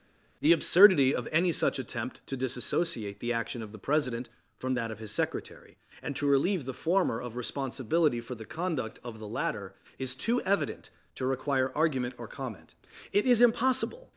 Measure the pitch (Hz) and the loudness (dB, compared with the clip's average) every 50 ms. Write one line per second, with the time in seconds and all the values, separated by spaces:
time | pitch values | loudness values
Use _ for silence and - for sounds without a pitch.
0 | _ _ _ _ _ _ _ _ 139 156 165 151 - - - 175 196 208 185 147 | _ _ _ _ _ _ _ _ 2 2 4 4 4 2 8 8 8 8 8 6
1 | 135 127 143 127 120 - 151 165 185 180 156 - 160 139 - - 120 - - 120 | 4 2 2 0 -4 -2 -2 0 2 2 2 2 2 0 0 -2 -6 -4 -6 -6
2 | 113 127 - - _ - 135 127 131 123 - 127 - - 143 151 170 - - 123 | -6 -6 -8 -10 _ -8 -4 -2 0 0 0 0 0 0 2 2 2 2 0 0
3 | 104 101 101 _ - 120 117 117 117 - - 120 113 104 104 101 - - 147 156 | -2 -6 -6 _ -4 -2 -2 -2 -2 -4 -6 -6 -6 -8 -10 -10 -2 0 0 0
4 | 127 127 117 117 131 - _ _ _ _ _ _ - 131 127 123 117 113 110 107 | 2 0 -4 -6 -8 -10 _ _ _ _ _ _ -4 -2 -2 -2 -2 -6 -6 -6
5 | 113 101 - - 160 - - 113 - - 87 73 76 101 92 _ _ _ - - | -4 0 0 0 0 0 -2 -8 -8 -8 -14 -14 -18 -20 -20 _ _ _ -20 -10
6 | - 139 135 - 143 143 139 139 151 196 208 170 127 131 123 - - 160 180 196 | -8 -6 -4 -2 2 2 2 2 2 0 -2 -2 -2 -6 -8 -4 -2 0 2 2
7 | 175 135 113 117 135 120 110 123 117 - - 139 139 127 - - 123 107 156 170 | 2 2 -2 -2 -4 -6 -6 -4 -6 -4 -4 -2 -4 -4 -4 -6 -4 0 2 4
8 | 165 151 123 117 113 - 127 107 110 - - 160 175 190 165 135 113 113 - - | 4 2 2 0 -4 -6 -8 -8 -8 -10 -6 -4 -2 -2 0 -2 -2 -4 -8 -8
9 | - 123 110 110 107 104 113 135 156 165 131 104 98 92 - _ _ - - - | -10 -8 -8 -6 -8 -6 -4 -2 -2 -2 -4 -4 -8 -10 -12 _ _ -20 -8 -4
10 | 131 127 - - - - 240 - - 190 202 175 147 113 92 - - - _ _ | 0 0 0 2 2 2 2 0 2 2 0 2 0 -4 -6 -8 -12 -18 _ _
11 | _ _ _ - 131 131 135 127 - 147 139 131 131 131 127 147 160 165 139 131 | _ _ _ -4 -2 -2 -2 -2 -2 0 0 0 0 0 0 0 0 2 2 -2
12 | 123 120 - - 120 104 - - 135 120 101 87 - - - _ _ - - - | -4 -4 -6 -8 -12 -10 -6 -6 -6 -6 -6 -8 -14 -20 -20 _ _ -20 -20 -20
13 | - - - 196 - 262 247 202 240 233 240 - 240 262 247 - 226 220 - - | -18 -2 0 0 4 4 6 6 6 4 4 2 0 2 4 2 2 0 -4 -12
14 | - - _ | -16 -18 _